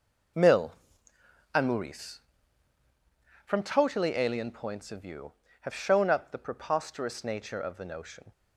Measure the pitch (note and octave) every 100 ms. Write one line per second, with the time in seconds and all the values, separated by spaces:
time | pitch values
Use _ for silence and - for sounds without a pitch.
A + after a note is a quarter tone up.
0 | _ _ _ E3 F3 A2 D#2+ - _ _
1 | _ _ _ _ _ D#3 C3 A#2 D2+ -
2 | - - _ _ _ _ _ _ _ _
3 | _ _ _ - - G3+ G3+ - C#4+ G#3+
4 | E3+ - A#2+ A#2+ A#2 - A2 G#2 - G2+
5 | F#2+ D2+ C#2+ _ _ _ - - - G3
6 | F#3+ D3 - C3 - A#2+ - D#3 - -
7 | B2 - A#2 G#2+ - G#2+ F2+ F2+ F2+ D#2+
8 | - - - _ _